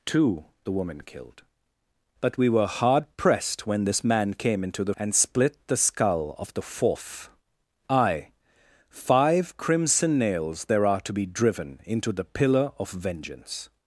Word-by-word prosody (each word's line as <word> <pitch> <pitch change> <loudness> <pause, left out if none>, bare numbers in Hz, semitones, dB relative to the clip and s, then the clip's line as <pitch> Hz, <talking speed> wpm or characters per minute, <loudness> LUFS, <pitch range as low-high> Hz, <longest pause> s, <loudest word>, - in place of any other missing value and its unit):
Two 110 - +1 0.2
the - - -6
woman 90 -6 -5
killed. 65 - -18 0.8
But - - -1
we 125 -1 +4
were 110 -3 +3
hard - - +2
pressed 95 - +1
when 105 -1 -1
this 100 - 0
man 110 -4 +1
came 105 -3 -2
into 95 +2 -4
the 100 - -2
and 105 -1 -4
split 140 +4 +4
the - - -1
skull 80 -2 +2
of - - -10
the - - -5
fourth! - - -4 0.6
Aye! - - +2 0.6
Five 155 +7 +2
crimson 165 -2 +3
nails 80 -8 -2
there 105 -3 +2
are 100 -1 +2
to 105 - -7
be 100 -1 -3
driven 90 - -2
into 110 0 -3
the 95 -2 -5
pillar 135 - +1
of 100 0 -6
vengeance!" 90 -5 -8
105 Hz, 155 wpm, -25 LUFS, 95-125 Hz, 0.8 s, we